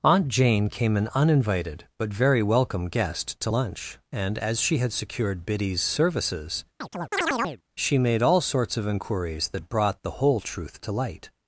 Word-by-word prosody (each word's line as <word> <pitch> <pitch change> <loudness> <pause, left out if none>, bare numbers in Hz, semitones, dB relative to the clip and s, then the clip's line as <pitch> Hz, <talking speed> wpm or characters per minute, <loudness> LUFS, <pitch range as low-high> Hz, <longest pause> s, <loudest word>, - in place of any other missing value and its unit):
Aunt 170 -1 +6
Jane 115 -4 +4
came 110 -1 0
an 105 +2 0
uninvited, 110 - +2
but 110 -2 -3
very 125 +3 +4
welcome 105 -4 +1
guest, 90 - -3
to 110 - -2
lunch,' 115 -2 -3 0.2
and 100 +2 -3
as 110 +1 -1
she 160 - +3
had 125 -3 -1
secured 100 -4 -3
Biddy's 100 -2 -1
services, 85 - 0 1.1
she 140 - +2
made 120 -2 +2
all 180 +7 +6
sorts 125 -7 0
of 110 -3 -3
inquiries 90 -5 -2
that 85 +1 -8
brought 105 -3 0
the - - -7
whole 140 -3 +3
truth - - -9
to - - -6
light. - - -5
110 Hz, 160 wpm, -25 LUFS, 100-125 Hz, 1.1 s, Aunt